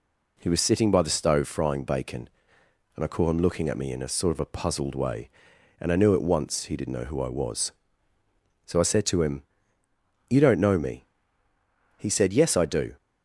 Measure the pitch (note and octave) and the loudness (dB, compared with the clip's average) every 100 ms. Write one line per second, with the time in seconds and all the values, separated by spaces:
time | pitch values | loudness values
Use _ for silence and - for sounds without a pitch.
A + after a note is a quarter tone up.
0 | _ _ _ _ - E2+ - A2 A2 F#2 | _ _ _ _ -2 0 2 2 4 4
1 | D#2 - - D2 C#2 - D#2 C#2 C2+ C2+ | 2 0 2 2 0 -2 -2 -2 -4 -4
2 | - A#1+ A#1+ _ _ _ _ _ _ - | -4 -12 -12 _ _ _ _ _ _ -8
3 | D2+ - E2 E2 F2 - D#2 A1+ C2+ B1+ | -6 0 0 2 0 0 -6 -4 -6 -6
4 | B1+ - F2+ D2+ D2+ - E2+ D#2+ C#2 C2 | -6 -2 -2 -2 -6 -4 -4 -4 -6 -4
5 | C2 A1+ A#1 _ _ _ _ _ E2 F2 | -6 -6 -12 _ _ _ _ _ -2 2
6 | G#2 F#2+ D#2+ E2 C#2 - - D2+ B1+ B1 | 4 4 2 -2 -2 -8 -6 -8 -6 -8
7 | B1 C#2+ B1+ B1+ B1 A1 - _ _ _ | -6 -6 -6 -4 -6 -6 -8 _ _ _
8 | _ _ _ _ _ _ - F2 E2+ - | _ _ _ _ _ _ -2 2 2 2
9 | - F2+ D#2 C#2+ _ _ _ _ _ _ | 0 0 0 -4 _ _ _ _ _ _
10 | _ _ _ C3 C#3+ F2+ G2+ F#2 C2+ A#1+ | _ _ _ 4 4 6 4 2 -2 -8
11 | _ _ _ _ _ _ _ _ _ _ | _ _ _ _ _ _ _ _ _ _
12 | G#2+ - F#2+ G#2+ D#3+ - D#2+ D#2+ A#1 - | -6 2 4 4 4 2 2 0 -4 -12
13 | _ _ | _ _